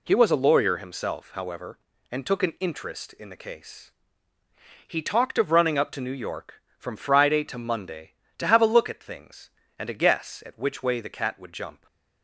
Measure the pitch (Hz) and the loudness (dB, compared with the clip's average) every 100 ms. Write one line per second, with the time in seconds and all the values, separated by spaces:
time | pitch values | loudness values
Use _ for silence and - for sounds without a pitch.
0 | - 214 208 147 139 156 101 87 92 - | 2 4 6 6 6 6 4 0 -6 -6
1 | 104 78 - 98 90 85 90 - _ _ | -4 -6 -8 -8 -6 -8 -12 -16 _ _
2 | _ 127 131 196 175 - 185 156 87 80 | _ -10 -2 -2 -2 -2 -6 -6 -10 -10
3 | - - 104 90 104 78 - - - _ | -16 -16 -16 -14 -12 -12 -16 -20 -20 _
4 | _ _ _ _ _ _ - - _ 165 | _ _ _ _ _ _ -20 -20 _ -8
5 | 156 220 254 - 175 165 165 147 139 - | 0 0 2 0 4 4 4 0 -2 -4
6 | 127 135 101 80 - - _ _ 127 107 | -6 -4 -6 -6 -10 -20 _ _ -10 -8
7 | - 139 147 151 147 123 117 117 87 80 | 2 4 6 2 -2 -8 -4 -4 -4 -12
8 | 80 _ _ - 170 226 220 233 - - | -14 _ _ -8 2 4 6 4 2 -12
9 | - 80 73 - - _ _ _ 110 110 | -12 -14 -14 -20 -20 _ _ _ -8 0
10 | 180 120 - - - - 139 - 127 123 | 2 2 -4 -16 -16 -4 -4 -2 -2 -2
11 | 101 - 110 - 90 85 90 - _ _ | -6 -4 -4 -4 -16 -10 -10 -12 _ _
12 | _ _ | _ _